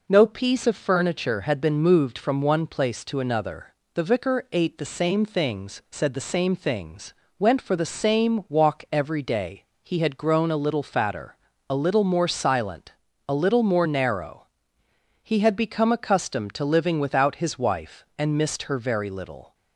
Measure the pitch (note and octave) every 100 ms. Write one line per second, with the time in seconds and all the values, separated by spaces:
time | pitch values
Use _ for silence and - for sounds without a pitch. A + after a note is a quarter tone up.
0 | - G3 A3 - B3 B3+ A#3+ - - F3+
1 | F3 E3 C3+ G#2+ A2+ C#3+ D#3 D3+ E3 F3+
2 | C3+ - - C#3 C#3+ D#3 D#3+ - C3 A2
3 | - C#3 B2+ A2+ F#2+ D#2 - _ _ -
4 | E3 A#3+ C4 B3+ - F3 E3 - C#3+ -
5 | F3 G3+ G#3+ F#3 C#3+ G2+ G2 - _ -
6 | D3 B2+ - F3+ F#3 F3+ D#3 A2 D#2+ F#2+
7 | - _ _ _ G#3 C4 - F3+ E3 -
8 | G#3+ A3 A3+ A3+ - D3 D#3 - - D3+
9 | C#3+ D#3 C3 A2 F2 G2 _ _ _ F3
10 | D#3+ C3+ D#3 D#3+ E3 D#3 D3 D3 C3+ B2+
11 | G#2 F2+ A#1 _ _ _ _ C#3 D#3 G#3+
12 | F#3+ F3 F3 - D3 C3 G#2 D#2+ - _
13 | _ _ - C#3+ F3+ A#3+ A3 F3 E3+ C#3+
14 | B2+ G2 D2+ - _ _ _ _ _ _
15 | _ _ - A3 A3 G3 A3+ - A3+ A#3
16 | - F#3+ - B2+ G#2 - C#3+ E3 E3 D#3+
17 | C#3+ C#3 C#3+ - E3 - A#2+ F2+ D#2+ -
18 | _ - D3+ D3+ D3+ - - C3+ A#2+ A2
19 | G#2 F#2+ F2+ C#2 - _ _